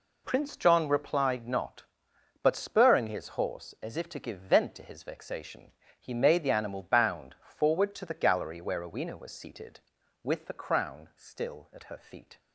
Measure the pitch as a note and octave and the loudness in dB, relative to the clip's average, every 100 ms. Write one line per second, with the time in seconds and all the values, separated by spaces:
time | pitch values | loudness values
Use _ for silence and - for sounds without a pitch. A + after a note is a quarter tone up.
0 | _ _ - C4 C#4+ - F3+ E3+ D3+ D3 | _ _ -2 -2 -2 2 4 4 4 0
1 | - C#3+ C3+ B2+ A#2 B2 D#2 - _ _ | 0 0 0 -2 -2 -2 -2 -12 _ _
2 | _ _ _ _ C3+ - - G#3+ B3+ D#3+ | _ _ _ _ 2 2 0 6 8 6
3 | A2 G#2 - - F#2+ G#1+ - - A2 C3 | 2 -6 -6 -2 -2 -4 -14 -10 -8 -6
4 | E3+ C#3 C3 F#2+ F#2 G3+ C3+ - F2 D#2 | -6 -8 -8 -10 2 2 2 -10 -14 -12
5 | - D2+ - E2+ D2+ - - _ _ _ | -12 -14 -8 -8 -8 -18 -20 _ _ _
6 | - A#2+ C#3 E3+ C#3+ A2 G#2+ G2 F2+ A#2+ | -6 4 4 4 2 0 0 -6 2 2
7 | A2+ E2 C2 - - - D3+ D#3+ G3+ - | 4 -2 -12 -20 -20 0 2 2 0 -2
8 | - D#3+ A2+ F#2 D#2+ E2+ F#2 F2+ F2 G#2 | -12 2 2 4 0 -6 -4 -4 -4 -6
9 | D#3+ E2 C2 - - - A#1 - _ _ | -6 -8 -12 -14 -14 -12 -14 -16 _ _
10 | _ _ B2 D#3+ - - - D#3 E2+ C#2+ | _ _ -4 -4 -4 -12 -2 -2 -2 -10
11 | D#2 _ - - G#2 D2+ - G2+ - - | -18 _ -20 -6 -6 -6 -14 -20 -14 -14
12 | - E2 - - _ | -14 -18 -18 -20 _